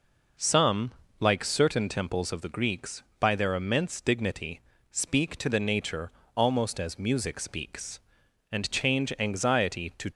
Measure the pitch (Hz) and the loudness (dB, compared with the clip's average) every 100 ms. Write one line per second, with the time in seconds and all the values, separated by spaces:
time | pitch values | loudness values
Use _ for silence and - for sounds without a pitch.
0 | _ _ _ _ - 156 147 101 120 - | _ _ _ _ 2 4 4 2 -4 -8
1 | - _ 107 101 - - 147 120 104 - | -20 _ 2 4 0 4 4 4 -2 -2
2 | 90 90 90 87 85 - 117 90 - - | -2 -2 -2 -6 -6 -2 -2 -2 -8 -14
3 | _ _ 107 104 98 92 95 123 175 - | _ _ 2 4 2 0 0 0 0 -2
4 | - 120 101 - 80 87 _ _ _ - | 0 2 0 -4 -10 -12 _ _ _ -8
5 | - 135 160 - 143 113 104 104 - 80 | 0 0 0 -2 0 2 2 0 -2 -8
6 | 85 _ _ - 120 127 113 - 85 - | -8 _ _ 2 2 2 -2 -4 -6 -4
7 | 101 131 85 - - - 67 - - - | -2 0 -2 -6 -8 -8 -10 -12 -12 -14
8 | _ _ _ _ _ 107 98 - 135 135 | _ _ _ _ _ -4 -2 0 2 2
9 | 135 - 107 95 123 127 92 - 85 - | -2 -2 -2 0 2 2 2 -2 -10 -8
10 | 98 | -8